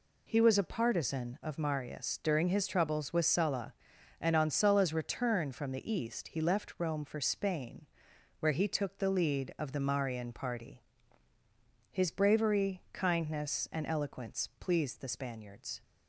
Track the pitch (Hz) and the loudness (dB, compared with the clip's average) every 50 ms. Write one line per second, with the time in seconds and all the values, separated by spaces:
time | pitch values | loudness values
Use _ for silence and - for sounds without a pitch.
0 | _ _ _ _ _ - - 226 226 226 196 202 180 _ - - 233 240 226 175 | _ _ _ _ _ 0 4 6 6 6 6 6 2 _ -2 0 0 2 2 2
1 | 135 - - 131 123 120 127 - - 156 143 - 151 147 143 135 127 127 135 - | 0 0 -2 -4 -4 -4 -8 -6 -6 -6 -4 -2 0 0 0 -2 -2 -6 -10 -8
2 | - - - - - 156 151 156 170 180 185 208 196 - - 190 165 147 151 151 | -6 -8 -8 -2 0 2 4 4 4 4 2 2 0 0 0 0 2 2 0 -2
3 | 147 - - 170 160 - - 185 165 156 139 123 110 - - _ _ - - - | -2 0 0 0 2 2 2 2 2 2 0 -2 -4 -8 -12 _ _ -20 -20 -20
4 | - - - _ - 165 165 160 156 156 - - - 208 202 202 196 147 156 160 | -20 -20 -14 _ 0 2 4 4 4 2 2 2 4 4 6 6 4 4 2 -2
5 | 151 - - - 247 240 220 185 156 139 127 - 147 131 131 131 - 196 220 180 | -2 -2 -4 -2 0 2 2 2 0 -2 -4 -4 -4 -4 -4 -4 -2 -2 -2 -2
6 | 120 113 - - - - - 160 156 165 185 208 - - - _ 175 165 156 151 | -2 -4 -6 -10 -12 -6 -4 0 2 2 2 0 -2 -6 -6 _ -4 -2 -2 -4
7 | 151 - - 151 - - - _ - 202 185 151 127 117 113 - - _ _ _ | -4 -6 -6 -4 -4 -4 -2 _ -2 -2 -2 -2 -6 -8 -12 -16 -18 _ _ _
8 | _ - - - _ _ _ _ - 156 135 143 202 196 - - 202 185 _ - | _ -20 -20 -20 _ _ _ _ 0 0 2 2 0 0 0 -2 -4 -4 _ -2
9 | 196 196 190 190 175 151 143 139 135 123 - - 151 135 131 143 139 139 139 143 | 0 2 2 2 2 2 2 0 -2 -4 -4 -6 -6 -2 -2 0 0 2 2 0
10 | 139 135 127 123 123 120 120 - - 127 120 117 120 - 123 123 _ _ _ _ | 0 0 -2 -4 -4 -6 -6 -6 -6 -4 -4 -6 -8 -12 -16 -18 _ _ _ _
11 | _ _ - _ _ _ _ _ _ _ _ _ _ _ _ _ _ _ _ - | _ _ -20 _ _ _ _ _ _ _ _ _ _ _ _ _ _ _ _ 0
12 | 185 170 - - 196 202 214 214 220 214 208 202 196 196 185 180 - - - - | 0 0 2 2 4 4 4 4 4 2 2 2 2 0 -2 -6 -14 -18 -8 -2
13 | - 180 170 170 160 151 156 151 151 143 - - - - - 160 156 - 160 151 | 0 2 2 2 0 -2 -2 -4 -4 -4 -4 -6 -6 -4 -4 -4 -2 0 0 0
14 | 147 143 - - 120 110 - - - - _ _ - - 175 170 151 127 - - | -2 -2 -4 -8 -10 -8 -6 -6 -8 -8 _ _ -2 0 2 2 2 0 -4 -8
15 | - 123 - - 127 123 117 110 107 101 98 107 - - - - _ _ _ _ | -8 -8 -6 -6 -8 -8 -8 -10 -12 -14 -16 -14 -12 -12 -12 -12 _ _ _ _
16 | _ | _